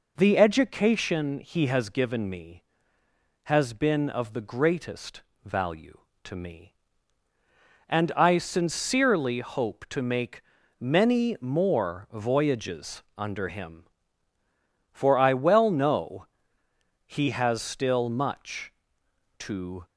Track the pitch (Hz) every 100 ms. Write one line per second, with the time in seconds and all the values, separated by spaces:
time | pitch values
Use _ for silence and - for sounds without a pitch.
0 | _ - 202 175 214 254 269 - 208 226
1 | - 165 143 143 - 175 139 131 107 131
2 | 123 120 98 90 82 87 _ _ _ _
3 | _ _ _ _ - 151 131 113 151 151
4 | 143 120 113 117 101 120 156 170 - 85
5 | - - _ _ 104 98 90 82 80 -
6 | _ _ - 92 87 82 90 _ _ _
7 | _ _ _ _ _ _ _ _ _ 160
8 | 165 - 170 175 - 185 170 - - 254
9 | 269 190 131 120 - - 113 - - 147
10 | 123 123 120 - _ _ _ _ 123 170
11 | 226 240 240 214 127 147 190 135 90 90
12 | 104 110 107 139 151 120 104 80 - -
13 | _ - 104 98 92 98 85 80 _ _
14 | _ _ _ _ _ _ _ _ _ -
15 | 135 131 131 131 147 214 226 156 143 117
16 | 82 98 - _ _ _ _ _ _ _
17 | _ - 143 113 120 113 - - 131 127
18 | 120 117 135 - - - - _ _ _
19 | _ _ _ _ - 98 92 90 87